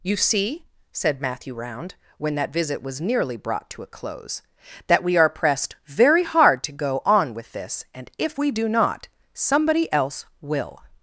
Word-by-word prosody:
"You 200 +3 -1
see," 215 - +2 0.3
said 140 -2 -1
Matthew 130 -1 -5
Round, 120 +9 -9 0.2
when 150 0 -3
that 145 - -3
visit 165 -3 -2
was 135 +1 -8
nearly 175 - -1
brought - - -6
to - - -10
a - - -15
close, - - -9 0.5
"that - - +5
we 180 0 +1
are 160 -1 +7
pressed 145 -4 0
very 255 - +5
hard 315 - +5
to 145 - -3
go 140 -2 -3
on 200 - +4
with 115 +1 -12
this, - - -7
and 130 -1 -14
if 305 -3 -3
we 290 0 +1
do 225 -1 -2
not, 225 +1 +1 0.2
somebody 310 +3 +2
else 140 -1 -1
will." 145 -1 -5
155 Hz, 180 wpm, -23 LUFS, 135-225 Hz, 0.5 s, are